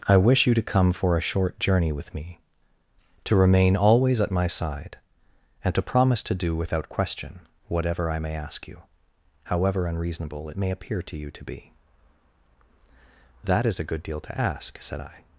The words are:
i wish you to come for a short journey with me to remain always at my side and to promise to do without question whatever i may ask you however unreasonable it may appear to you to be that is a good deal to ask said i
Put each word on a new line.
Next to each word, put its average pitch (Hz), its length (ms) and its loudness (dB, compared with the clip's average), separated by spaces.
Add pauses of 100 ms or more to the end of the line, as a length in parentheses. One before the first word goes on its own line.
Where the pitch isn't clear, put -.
i 98 100 8
wish 104 300 4
you 120 80 4
to 113 80 2
come 92 300 4
for 90 220 0
a 82 120 -2
short 92 320 -2
journey 87 320 2
with 71 240 -8
me 82 240 -10 (840)
to - 120 2
remain 95 420 6
always 117 420 4
at 101 120 0
my 90 160 0
side 76 500 -6 (680)
and 92 120 0
to 95 80 2
promise 127 400 2
to 101 120 -2
do 85 200 -2
without 80 340 -4
question - 520 -6 (260)
whatever 85 420 -2
i 80 80 -2
may 80 160 -6
ask 76 340 -8
you - 140 -18 (600)
however 92 420 0
unreasonable 82 640 -6
it - 80 -8
may 95 140 0
appear 92 320 -6
to - 140 -10
you 73 120 -8
to - 140 -16
be - 300 -14 (1700)
that 104 240 2
is 101 120 -2
a 80 80 -4
good 78 140 -6
deal 76 200 -6
to - 200 -8
ask 87 400 -6
said 76 200 -6
i - 240 -14 (140)